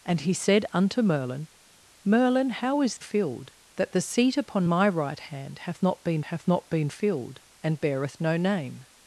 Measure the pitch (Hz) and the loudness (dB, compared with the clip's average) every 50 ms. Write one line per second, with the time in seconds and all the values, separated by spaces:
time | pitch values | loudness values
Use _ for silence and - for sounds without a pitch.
0 | _ - 175 156 139 180 180 - - - 196 214 208 - - 175 196 196 - 247 | _ 0 0 0 2 0 -2 0 2 4 4 4 2 2 2 2 2 2 2 2
1 | 233 196 156 143 131 123 127 143 156 - - _ _ - - - _ - _ _ | 2 2 2 0 -2 -4 -6 -8 -8 -12 -16 _ _ -20 -20 -20 _ -20 _ _
2 | _ 196 208 233 254 254 254 262 269 262 214 - - 262 277 285 285 226 - - | _ 2 4 4 4 4 2 2 0 0 -2 -2 -2 0 2 2 0 0 -2 -6
3 | - - - 208 202 147 117 110 127 - - - - _ _ - 196 - - 185 | -10 -4 -2 -2 -2 -2 -4 -6 -12 -16 -20 -20 -20 _ _ -4 -4 0 0 -2
4 | - - - 240 247 262 254 294 - - - 202 175 170 170 175 196 208 180 165 | -2 0 2 2 2 4 2 0 -4 -2 -2 0 2 2 2 4 2 2 2 0
5 | 147 139 151 - - - 151 135 139 139 139 - - - 160 - - 185 185 - | -4 -4 -6 -10 -12 -14 -12 -12 -12 -12 -14 -10 -10 -10 -4 0 0 0 0 0
6 | - 175 165 156 147 - 170 165 - - 175 175 - - 175 160 151 143 - - | -4 -2 -2 -2 -2 -4 -8 -4 0 0 0 0 0 -2 -2 -2 -2 -2 -4 -2
7 | - 208 185 135 117 - 131 - _ _ _ _ - 156 156 143 - 147 139 135 | -2 -2 0 -2 -6 -8 -12 -18 _ _ _ _ -4 -4 -2 0 0 -2 0 -2
8 | 139 139 - - 165 160 165 170 175 190 202 180 139 123 123 120 131 _ _ _ | -4 -4 -4 -2 0 0 0 2 2 0 0 0 -4 -8 -10 -14 -16 _ _ _
9 | _ | _